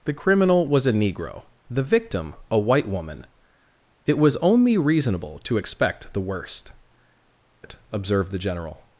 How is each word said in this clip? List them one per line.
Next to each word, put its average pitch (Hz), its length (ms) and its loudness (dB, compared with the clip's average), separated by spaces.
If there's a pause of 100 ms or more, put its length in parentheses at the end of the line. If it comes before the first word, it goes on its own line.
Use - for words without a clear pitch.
The 147 100 -2
criminal 185 500 4
was 139 220 2
a 120 60 4
negro, 101 500 -2 (260)
the 123 140 -2
victim 131 500 -2 (160)
a 110 80 2
white 117 300 2
woman; 80 400 -8 (800)
it 143 100 2
was 151 200 4
only 233 380 4
reasonable 127 680 0
to 110 180 -2
expect - 560 -4
the 98 80 -2
worst. 92 500 -8 (880)
"It," - 160 -20 (160)
observed 98 400 -2
the 98 60 -6
general. 87 460 -6 (160)